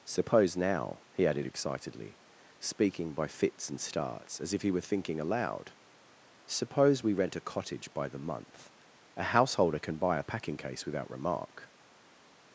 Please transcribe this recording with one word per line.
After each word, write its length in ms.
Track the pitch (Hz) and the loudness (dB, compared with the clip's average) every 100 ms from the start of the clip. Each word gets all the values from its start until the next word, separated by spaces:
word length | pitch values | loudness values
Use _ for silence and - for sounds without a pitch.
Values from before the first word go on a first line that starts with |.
Suppose 540 | - - - 117 95 90 | -4 -2 4 6 6 2
now,' 460 | 92 90 52 50 - | 0 0 -2 -8 -8
he 140 | - 85 | 2 2
added 180 | 71 | 2
excitedly, 760 | 65 - 80 65 - 57 52 - - - - - | -2 -4 -4 -4 -8 -12 -14 -16 -20 -20 -20 -10
speaking 560 | - - 104 - 85 | -10 2 2 2 -4
by 140 | 76 76 | -2 -4
fits 400 | - - - - | 0 0 0 -8
and 120 | 69 | -8
starts, 600 | - 85 67 53 - - | -4 -2 -4 -6 -12 -8
as 120 | 80 | -4
if 100 | 98 | 0
he 80 | 101 | 0
were 100 | 90 | 0
thinking 400 | - 98 90 78 | 0 -2 -2 -4
aloud, 520 | 78 113 90 50 - - - - - - - - - | -2 -2 -2 -4 -10 -20 -20 -20 -20 -20 -20 -20 -10
'suppose 560 | - 113 - 143 135 | -6 -2 6 6 6
we 100 | 113 | 2
rent 240 | 95 90 82 | 2 0 -2
a 40 | |
cottage 520 | - 104 - 67 - | -6 -6 -6 -10 -6
by 140 | - 69 | -4 -4
the 100 | 69 | -4
month. 540 | 78 64 - - - - - - - - | -6 -6 -10 -20 -20 -20 -20 -20 -16 -6
A 80 | |
householder 540 | 87 120 131 - 87 76 | 2 4 4 4 4 4
can 180 | - 78 | -4 0
buy 220 | 90 78 | 2 2
a 60 | |
packing 320 | - 110 - 73 | -2 -6 -4 -6
case 300 | 67 64 - | -6 -8 -6
without 240 | 73 64 | -6 -6
remark. 600 | 65 78 78 - - - - - - - - - - - | -4 -2 -2 -6 -14 -20 -20 -20 -20 -20 -20 -20 -20 -20